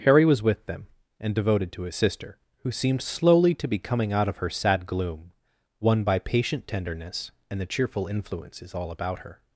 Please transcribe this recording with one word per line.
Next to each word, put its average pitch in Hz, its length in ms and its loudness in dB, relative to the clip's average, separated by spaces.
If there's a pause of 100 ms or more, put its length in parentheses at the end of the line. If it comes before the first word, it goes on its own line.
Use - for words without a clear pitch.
Harry 147 220 8
was 143 160 4
with 107 240 0
them, 98 220 -10 (320)
and 107 160 -4
devoted 101 360 2
to - 120 -10
his 87 120 -8
sister, - 460 -2 (240)
who 127 80 -2
seemed 131 300 -2
slowly 170 520 4
to - 140 -4
be 110 120 -2
coming 113 340 -2
out 104 160 2
of 92 80 -6
her 87 120 -4
sad 95 380 0
gloom, 87 460 -6 (480)
won 110 240 2
by 98 140 2
patient - 480 -2
tenderness 85 640 -8 (180)
and 101 100 -6
the 92 60 -4
cheerful 107 400 -2
influences 95 680 -8
all 87 180 -6
about 90 300 -6
her. - 200 -18 (140)